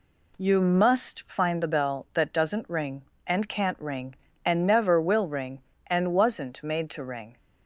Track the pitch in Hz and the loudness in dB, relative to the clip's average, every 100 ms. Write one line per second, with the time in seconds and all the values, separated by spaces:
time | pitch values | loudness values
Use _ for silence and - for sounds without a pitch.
0 | _ _ _ - 190 190 185 180 226 254 | _ _ _ -4 2 4 4 6 4 4
1 | - - - - 175 170 165 156 143 135 | 0 -6 -10 -2 -2 0 0 0 0 -4
2 | - - 156 165 160 208 - 170 143 135 | -4 -2 0 0 0 -2 -4 -6 -6 -8
3 | - _ - 185 214 - 190 - 151 131 | -16 _ -4 -4 -4 -2 -2 -2 -8 -8
4 | 127 - _ _ 180 170 180 220 208 170 | -8 -16 _ _ -2 2 4 4 4 2
5 | 165 214 180 143 131 135 _ _ _ 180 | 4 0 0 -4 -6 -12 _ _ _ -2
6 | 180 175 233 226 131 123 151 160 160 - | 0 2 2 0 -8 -8 -6 -4 -4 -8
7 | 127 120 110 120 _ _ | -8 -10 -14 -20 _ _